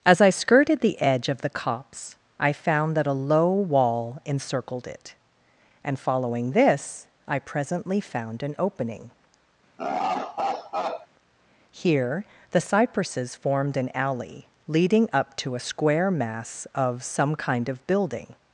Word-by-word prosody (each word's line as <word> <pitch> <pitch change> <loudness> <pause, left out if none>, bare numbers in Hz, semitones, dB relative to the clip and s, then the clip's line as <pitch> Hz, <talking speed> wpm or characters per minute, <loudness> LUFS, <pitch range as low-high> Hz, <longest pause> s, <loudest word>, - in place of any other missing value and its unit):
As 180 0 +8
I 200 -2 +9
skirted 285 - +5
the 220 -6 +1
edge 130 -3 +3
of 140 -4 -2
the - - -2
copse, - - -6 0.2
I 145 0 +3
found 155 0 +1
that 150 -2 +2
a - - +2
low 155 +6 +3
wall 130 -9 +1
encircled 130 -4 -5
it, - - -14 0.7
and 140 -2 -3
following 125 -1 -1
this 140 +1 +3 0.2
I 140 - 0
presently 175 +8 -3
found 115 - -7
an 145 +1 -5
opening. 120 - -4 2.6
Here 155 - 0 0.3
the 180 - +5
cypresses 190 - 0
formed 140 0 -1
an 130 -1 -1
alley 130 -1 -4 0.2
leading 185 +8 +4
up 135 -1 0
to 130 -3 -4
a 125 - -5
square 155 +7 +1
mass 115 - -4
of 125 -2 -1
some 145 +2 0
kind 130 -5 -2
of 130 -1 -6
building. 195 0 -1
140 Hz, 135 wpm, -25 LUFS, 125-175 Hz, 2.6 s, I